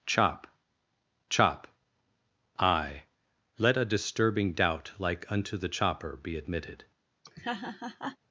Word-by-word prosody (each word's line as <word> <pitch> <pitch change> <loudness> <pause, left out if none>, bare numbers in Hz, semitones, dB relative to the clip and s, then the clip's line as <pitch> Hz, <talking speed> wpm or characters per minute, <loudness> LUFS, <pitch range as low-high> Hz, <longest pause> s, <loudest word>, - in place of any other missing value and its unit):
Chop, - - +3 0.8
chop - - +4 0.9
I" 75 -5 +2 0.6
Let 120 +3 +6
a 130 - +3
disturbing 105 -2 +1
doubt 80 -2 +1
like 90 -1 -3
unto 105 0 -2
the 90 -2 -3
chopper - - -1
be 85 -2 -7
admitted. 85 -1 -7
95 Hz, 95 wpm, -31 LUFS, 85-105 Hz, 0.9 s, Let